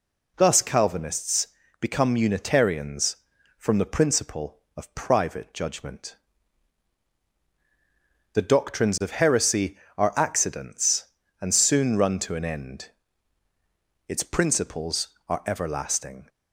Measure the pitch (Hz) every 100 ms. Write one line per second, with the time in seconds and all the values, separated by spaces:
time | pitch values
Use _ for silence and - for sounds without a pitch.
0 | _ _ _ - 185 - - 131 104 87
1 | 76 - - - - _ _ _ 113 -
2 | 127 120 110 98 - 143 110 78 71 71
3 | - - _ _ _ _ - 104 92 -
4 | 156 - - 80 73 _ _ - - -
5 | - 120 85 - - - 82 - 71 67
6 | - - _ _ _ _ _ _ _ _
7 | _ _ _ _ _ _ _ _ _ _
8 | _ _ _ - 98 139 - - 110 95
9 | 98 - 160 120 - 107 95 - _ -
10 | 104 - - - 92 73 65 - - -
11 | - _ _ _ 95 - - 143 131 107
12 | 98 95 - 82 82 76 65 69 - _
13 | _ _ _ _ _ _ _ _ _ _
14 | - 92 - - 160 - 90 80 82 -
15 | - _ - 87 - 98 85 73 67 -
16 | 67 65 73 _ _